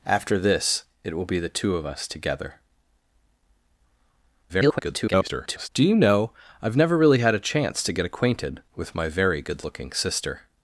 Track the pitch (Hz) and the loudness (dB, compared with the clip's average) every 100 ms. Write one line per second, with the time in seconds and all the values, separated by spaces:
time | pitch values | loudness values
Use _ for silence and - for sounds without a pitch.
0 | - 98 - 101 101 85 - - _ _ | 2 0 2 2 2 2 0 -4 _ _
1 | - 82 90 90 85 - 104 87 76 67 | -8 -6 -4 -4 -4 -4 -2 -2 -4 -8
2 | - 76 76 69 67 - _ _ _ _ | -10 -6 -6 -4 -8 -14 _ _ _ _
3 | _ _ _ _ _ _ _ _ _ _ | _ _ _ _ _ _ _ _ _ _
4 | _ _ _ _ _ 92 143 - - - | _ _ _ _ _ 2 4 2 -4 -4
5 | 107 95 - - - - - - 160 220 | 2 2 0 -6 -6 -10 -6 2 4 6
6 | 107 101 110 - - - 113 120 165 170 | 6 4 0 -8 -20 -8 -2 2 2 6
7 | 156 131 117 107 - 151 123 - - 87 | 6 6 4 0 -2 -2 -2 -4 -4 -2
8 | 87 - 123 120 71 - _ - 85 - | -4 0 -2 0 -6 -10 _ -10 -8 -4
9 | 80 78 95 78 76 73 78 - 65 - | -4 0 0 0 -6 -8 -8 -10 -8 -4
10 | 92 - 78 - _ _ | -4 -4 -6 -10 _ _